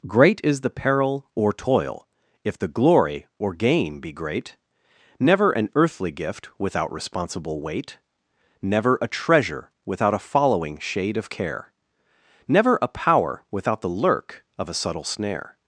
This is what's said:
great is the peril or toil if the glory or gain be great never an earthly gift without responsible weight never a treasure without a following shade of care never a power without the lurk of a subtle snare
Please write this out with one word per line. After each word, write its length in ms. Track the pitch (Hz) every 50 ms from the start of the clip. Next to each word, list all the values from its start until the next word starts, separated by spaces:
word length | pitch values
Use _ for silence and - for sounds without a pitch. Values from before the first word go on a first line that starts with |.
| -
great 340 | 92 - 175 175 180 220 - -
is 180 | 151 143 135
the 100 | 131 120
peril 560 | _ - - 135 139 139 135 135 139 139 _ _ _
or 180 | 110 107 104 101
toil 540 | - - 127 131 107 73 65 - - _ _ _ _ _ _ _ _ _
if 140 | 107 -
the 100 | _ 101
glory 600 | 82 73 - 123 160 175 139 85 73 73 71 - _ _
or 160 | _ 104 101 87
gain 480 | 82 107 120 160 170 104 78 76 71
be 140 | 67 82
great 420 | 73 73 82 76 78 80 - - - _ _ _ _ _ _ _ _ _ _ _ _ _
never 320 | 123 151 185 190 208 190
an 180 | - 113 107 104 _
earthly 380 | 147 165 160 - - 95 87
gift 360 | 73 85 80 78 107 - - - _
without 360 | _ 98 95 - 82 80 76
responsible 680 | 67 80 - - - 92 87 85 - 92 76 80 78 76
weight 380 | 73 78 80 101 - - - _ _ _ _ _ _ _ _ _ _ _ _ _
never 340 | - 98 104 110 107 123 127 -
a 80 | - 113
treasure 600 | - - - - 165 156 117 87 76 64 - _ _ _ _
without 300 | - 95 - 110 104 104
a 100 | 101 -
following 540 | - - 143 143 135 113 87 80 76 76 76
shade 380 | - - - 98 92 104 107
of 120 | 110 101 -
care 440 | - - 98 80 67 - - _ _ _ _ _ _ _ _ _ _ _ _ _ _ _ _
never 320 | - 135 202 220 254 - -
a 60 | 120
power 560 | - - - - 170 165 131 90 71 65 - _ _
without 300 | - 98 - - 110 -
the 80 | - 90
lurk 560 | 87 98 139 185 - - _ - - - _ _ _
of 120 | - 95 -
a 100 | 87 -
subtle 240 | - 98 80 80
snare 540 | - - - - 104 104 95 73 - - _ _ _